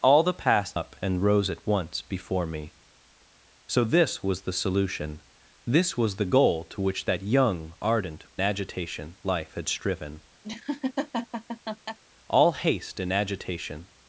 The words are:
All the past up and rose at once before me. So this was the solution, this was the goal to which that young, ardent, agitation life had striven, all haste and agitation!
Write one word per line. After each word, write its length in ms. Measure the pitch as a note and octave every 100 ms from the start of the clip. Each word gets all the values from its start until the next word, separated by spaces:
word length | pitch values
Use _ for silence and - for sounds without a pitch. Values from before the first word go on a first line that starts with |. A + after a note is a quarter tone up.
All 200 | B2+ D3
the 100 | E3
past 460 | F3+ C3 A2 G2
up 240 | F2 - -
and 240 | G2 F#2
rose 240 | G2+ G#2 F#2+
at 180 | E2+ -
once 360 | G2+ E2 -
before 440 | - F#2 - F#2 E2
me. 280 | D#2 D2+ _ _ _ _ _ _ _ _ _ -
So 180 | B2+
this 380 | A2+ E3 D#3 -
was 200 | G2 F#2
the 100 | -
solution, 720 | - F#2+ F#2+ F#2+ - D2+ D#2 _ _ _ _
this 320 | - C#3 F3+ -
was 200 | A2+ G2+
the 160 | F#2+
goal 340 | B2+ B2+ E2 E2
to 160 | -
which 240 | F#2+ F#2 -
that 160 | F2+
young, 520 | G2 C3 B2+ F2 D#2+ E2
ardent, 460 | A2 A2+ F2+ D#2 - -
agitation 760 | G2 G2+ F#2+ - E2+ - D#2+ - F#2+
life 280 | F2 D#2+
had 140 | - E2
striven, 540 | - G2+ F2 D2 D2+ - _ G#3+ A3 - C#4 C4 - E4 A#3+ A#3+ A3+ - A#3 - G#3+ - A3 _ _ -
all 240 | A#2+ E3
haste 480 | D3+ F3 G2 - -
and 120 | F#2
agitation! 760 | F#2+ G2 F#2+ - F2 - D#2 E2 _